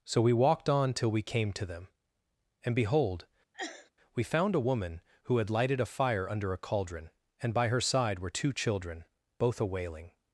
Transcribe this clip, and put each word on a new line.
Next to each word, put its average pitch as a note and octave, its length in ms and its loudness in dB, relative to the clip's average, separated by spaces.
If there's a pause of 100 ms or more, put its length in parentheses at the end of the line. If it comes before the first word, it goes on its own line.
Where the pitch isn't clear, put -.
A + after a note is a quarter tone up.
So - 180 2
we A#2+ 120 6
walked C#3 360 4
on C#3 240 2
till A#2 180 2
we A2 100 2
came G#2+ 320 -2
to - 120 -4
them; F2 220 -12 (760)
and B2 120 -2
behold! A2 520 0 (880)
we A#2+ 80 0
found F3+ 320 0
a B2 120 2
woman F#2+ 360 -2 (220)
who B2 160 2
had G#2 100 -2
lighted B2+ 320 2
a A2 60 0
fire A2 420 -2
under G2+ 240 -4
a F2+ 60 -4
cauldron F2 520 -6 (320)
and A#2 120 -2
by A#2+ 140 2
her A#2+ 120 0
side A2 400 0
were F2+ 100 -6
two C#3 240 -2
children, F2 520 -4 (340)
both A#2+ 220 0
a A2+ 60 2
wailing. F2+ 440 -6 (240)